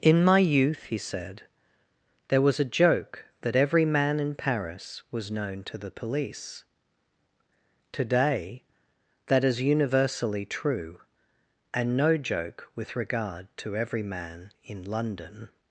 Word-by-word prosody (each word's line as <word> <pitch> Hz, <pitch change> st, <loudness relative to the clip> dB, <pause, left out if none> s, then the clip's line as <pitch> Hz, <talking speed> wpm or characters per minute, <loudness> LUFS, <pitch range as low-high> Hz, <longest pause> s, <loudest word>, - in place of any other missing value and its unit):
"In 160 Hz, +2 st, +7 dB
my 185 Hz, +1 st, +8 dB
youth," 150 Hz, -4 st, +3 dB
he 110 Hz, -, -3 dB
said, 95 Hz, -1 st, -8 dB, 0.9 s
"there 135 Hz, 0 st, +5 dB
was 140 Hz, 0 st, +4 dB
a 145 Hz, -, +3 dB
joke 170 Hz, +6 st, +2 dB, 0.2 s
that 120 Hz, 0 st, -2 dB
every 145 Hz, +5 st, +5 dB
man 145 Hz, -1 st, +2 dB
in 145 Hz, 0 st, -2 dB
Paris 100 Hz, -11 st, -4 dB
was 115 Hz, -4 st, -5 dB
known 100 Hz, -3 st, -5 dB
to 110 Hz, -, -8 dB
the 100 Hz, -2 st, -10 dB
police. 130 Hz, +8 st, -6 dB, 1.3 s
Today 125 Hz, -, 0 dB, 0.6 s
that 130 Hz, -1 st, +4 dB
is 125 Hz, -2 st, +2 dB
universally 135 Hz, -6 st, +2 dB
true, 100 Hz, -, -4 dB, 0.7 s
and 120 Hz, 0 st, 0 dB
no 155 Hz, +5 st, +4 dB
joke 85 Hz, -, -5 dB
with -, -, -8 dB
regard 95 Hz, -5 st, -4 dB
to 105 Hz, -1 st, -6 dB
every 115 Hz, 0 st, -2 dB
man 90 Hz, -2 st, -9 dB
in 100 Hz, -3 st, -12 dB
London. 105 Hz, -4 st, -7 dB
120 Hz, 130 wpm, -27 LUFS, 100-145 Hz, 1.3 s, my